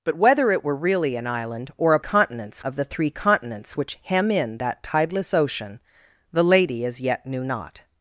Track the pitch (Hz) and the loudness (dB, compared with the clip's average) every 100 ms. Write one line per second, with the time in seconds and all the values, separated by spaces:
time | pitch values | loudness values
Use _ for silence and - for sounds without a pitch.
0 | - 160 220 277 247 190 147 139 175 190 | -4 4 6 6 4 2 0 -2 0 2
1 | 151 120 120 120 117 117 127 - 160 156 | 0 -2 -2 -4 -4 -8 -10 0 2 2
2 | - 208 208 120 104 - 135 139 139 - | 4 2 2 -2 -8 -6 -6 -6 -6 -2
3 | 156 - 208 208 120 107 - - 139 - | -4 0 2 2 0 -8 -6 -6 -6 -8
4 | - 185 208 196 120 113 123 - - 156 | -2 0 2 0 -2 -4 -6 -6 -2 0
5 | 160 190 190 175 143 - 104 104 _ _ | 0 -2 0 2 2 -2 -8 -14 _ _
6 | _ _ _ 165 175 185 175 120 120 123 | _ _ _ 0 4 4 4 -2 -4 -2
7 | 127 123 135 131 131 120 78 - _ _ | -2 -4 -4 -6 -4 -6 -8 -16 _ _